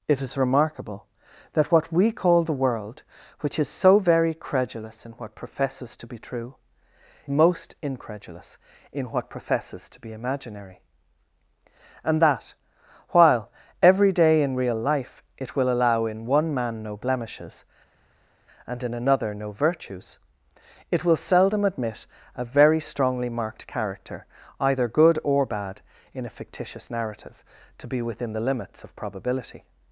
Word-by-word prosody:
It 145 -3 +2
is 135 0 -3
remarkable 135 -5 0 0.5
that 155 -1 +1
what 165 0 +4
we 185 +7 +4
call 175 -6 +3
the 155 -4 -3
world, 120 -2 -2 0.4
which 145 +1 -1
is 150 - +2
so 190 +2 +6
very 165 -4 +3
credulous 115 -8 -5
in 115 - -13
what 110 -2 -12
professes 135 0 -3
to 120 - -10
be 120 0 -11
true, 120 +3 -9 0.7
most 160 +5 +3
incredulous 125 -7 -8 0.3
in 130 -4 -6
what - - -3
professes - - -2
to - - -14
be 110 - -12
imaginary; 110 -6 -7 1.2
and 160 +1 +1
that, 150 -7 +3 0.6
while, 160 -11 +6 0.3
every 190 +2 +7
day 160 -4 +5
in 135 -2 -2
real 125 -2 0
life, 135 +3 -3
it 130 - -8
will 130 -2 +2
allow 120 -2 +2
in 110 +1 -7
one 150 +3 +2
man 120 -4 -3
no 105 -1 -8
blemishes, 125 -1 -5 1.0
and 125 +1 -7
in 120 -1 -4
another 120 -3 +1
no 105 0 -8
virtues, 105 - -3 0.7
it - - 0
will 165 -2 +5
seldom 195 +5 +4
admit 125 - -2 0.3
a 125 - -5
very 145 +5 +5
strongly 130 -4 +1
marked 115 -2 -6
character, 105 -5 -6 0.3
either 135 -2 +2
good 155 +7 +5
or 140 -1 +2
bad, 100 -5 -7 0.3
in - - -7
a - - -11
fictitious - - -7
narrative, 115 -3 -7 0.3
to - - -9
be 125 -2 -3
within 115 -1 -5
the 110 +1 -3
limits 130 -2 -3
of - - -18
probability. 110 +5 -6
130 Hz, 145 wpm, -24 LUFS, 115-155 Hz, 1.2 s, every